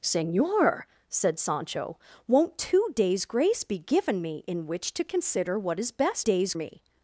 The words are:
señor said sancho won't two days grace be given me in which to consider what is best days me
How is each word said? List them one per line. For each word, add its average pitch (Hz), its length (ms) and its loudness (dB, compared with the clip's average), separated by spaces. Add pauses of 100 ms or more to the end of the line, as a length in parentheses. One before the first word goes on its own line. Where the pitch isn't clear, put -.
señor 214 840 2 (240)
said 160 280 0
sancho 151 600 -4 (280)
won't 285 300 4
two 403 380 2
days 190 300 2
grace 349 380 0
be 202 140 -4
given 233 420 0
me 160 280 -6
in 170 180 -2
which 165 300 -6
to 339 80 -2
consider 190 560 -2
what 175 200 -2
is 240 120 -4
best - 360 0
days 190 300 2
me - 300 -8 (220)